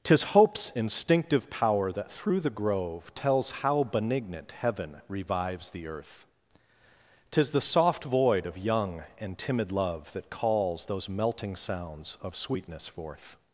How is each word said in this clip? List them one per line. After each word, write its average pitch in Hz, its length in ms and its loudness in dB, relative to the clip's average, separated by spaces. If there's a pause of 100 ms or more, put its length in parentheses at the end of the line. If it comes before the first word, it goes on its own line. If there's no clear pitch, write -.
'Tis 156 200 6
Hope's - 480 6
instinctive 139 760 2
power 101 420 2
that 101 180 -6
through - 300 -2
the 156 100 -2
grove 98 640 -2
Tells 135 380 0
how 143 320 0
benignant 110 680 -2
Heaven 92 560 -4
revives 92 640 -4
the 85 180 -10
earth; 78 380 -12 (1040)
'Tis 151 220 2
the 143 100 2
soft 170 420 2
void 127 420 2
of 87 120 -8
young 98 460 -2 (160)
and 92 180 -8
timid 113 340 -2
love 90 440 -2
That - 160 -8
calls 101 560 0
those 95 220 -4
melting 104 460 -2
sounds 85 680 -8
of 92 120 -8
sweetness - 540 -8
forth. - 480 -12 (180)